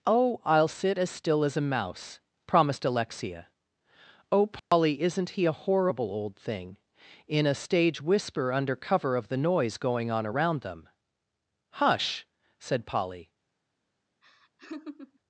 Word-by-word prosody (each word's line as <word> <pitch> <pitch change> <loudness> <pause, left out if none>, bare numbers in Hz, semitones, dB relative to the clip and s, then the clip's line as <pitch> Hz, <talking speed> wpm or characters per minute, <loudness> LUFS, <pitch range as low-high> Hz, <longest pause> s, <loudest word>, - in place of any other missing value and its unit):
"Oh, 235 +3 +4
I'll 155 0 +6
sit 190 +4 -1
as 180 -1 0
still 150 -2 0
as 145 -2 0
a 155 - 0
mouse," 130 -10 -4 0.3
promised 150 -6 +4
Alexia. 95 -8 -3 0.8
"Oh 200 +1 +5
Polly, 165 -8 +2
isn't 180 +3 -2
he 180 - +2
a 165 - +4
horrible 185 +4 0
old 105 0 -6
thing!" 95 -5 -8 0.5
in 150 0 +2
a 140 - +4
stage 170 -1 +1
whisper 165 -6 0
under 135 0 0
cover 140 -2 0
of 120 -4 -3
the 130 - -4
noise 135 - +1
going 120 -1 -2
on 110 -1 -1
around 150 +6 0
them. 85 -7 -12 0.8
"Hush," - - +1 0.3
said - - -4
Polly. 90 -2 -5
145 Hz, 135 wpm, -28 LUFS, 115-175 Hz, 0.8 s, I'll